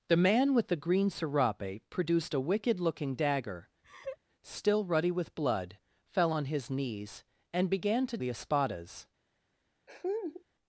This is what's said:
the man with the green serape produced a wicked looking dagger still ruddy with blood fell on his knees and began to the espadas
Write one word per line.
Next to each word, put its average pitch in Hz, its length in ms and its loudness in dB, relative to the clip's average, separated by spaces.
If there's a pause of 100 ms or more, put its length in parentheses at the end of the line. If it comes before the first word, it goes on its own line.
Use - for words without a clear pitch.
the 170 100 6
man 233 380 4
with 240 120 4
the 175 80 2
green 185 360 2
serape 117 800 0
produced 165 420 0
a 143 60 2
wicked 190 400 0
looking 160 340 -2
dagger 123 560 -2 (720)
still 208 420 0
ruddy 175 280 2
with 170 240 -4
blood 104 420 -2 (300)
fell 170 240 2
on 151 140 -2
his 139 260 -4
knees 117 520 -6 (300)
and 180 160 0
began 202 380 0
to 220 120 -6
the 123 120 -2
espadas 113 760 -2 (1600)